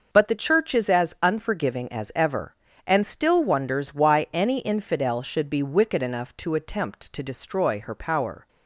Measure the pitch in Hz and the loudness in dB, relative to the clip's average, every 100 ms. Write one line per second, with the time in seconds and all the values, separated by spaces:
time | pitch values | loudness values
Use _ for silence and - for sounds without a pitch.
0 | _ - 214 220 - 320 311 240 202 175 | _ 2 4 -2 2 0 2 0 2 2
1 | 170 - 180 214 - 180 139 123 123 117 | 2 0 0 0 -4 0 -2 -2 -6 -6
2 | 107 - 160 127 80 _ _ _ - 196 | -4 0 0 -2 -8 _ _ _ 0 2
3 | 208 - 302 349 262 139 131 135 143 143 | 2 2 2 2 2 0 0 -2 -4 2
4 | 151 151 - 165 208 269 - 214 202 147 | 4 4 2 -2 0 0 -2 -4 -2 -2
5 | 131 120 131 - 147 143 139 151 220 165 | 0 -2 -2 -4 -2 -2 0 0 2 0
6 | 127 120 123 - 170 156 - 208 135 - | -2 -4 -8 -8 -4 -4 -4 -4 -6 -6
7 | - - 135 127 - 190 160 107 101 110 | -8 -8 -8 -8 -4 0 0 -2 -6 -10
8 | - 156 113 78 _ _ | -2 -2 -2 -6 _ _